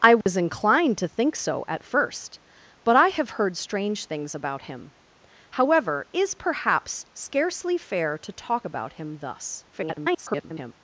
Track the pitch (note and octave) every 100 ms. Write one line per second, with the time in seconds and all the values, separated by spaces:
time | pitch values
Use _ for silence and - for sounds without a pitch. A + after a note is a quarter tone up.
0 | A3+ A#3 G3 F3+ E3+ - G#3 C4 E4 G#3
1 | F3 - C4+ - - C3+ - D#3+ - C4
2 | A#2+ - - - _ - - _ - B3
3 | F4+ F4 C4 - G3+ F3 - G3+ G#3 G#3
4 | - D#3 D3 D3+ D3 C#3 - B2+ A#2+ _
5 | _ _ - - - - C4+ D#4+ G3 C#3+
6 | - F4 G4 - F#4 D4 - D#3+ - -
7 | - - - C#4 F4 - F4 F4 - F#3
8 | D#3+ D#3 - - - A#3+ F3 C3 A2+ -
9 | D#3 D3+ C#3 - - - - - D#3 -
10 | D3+ F4+ - G3+ - D#3+ B2 -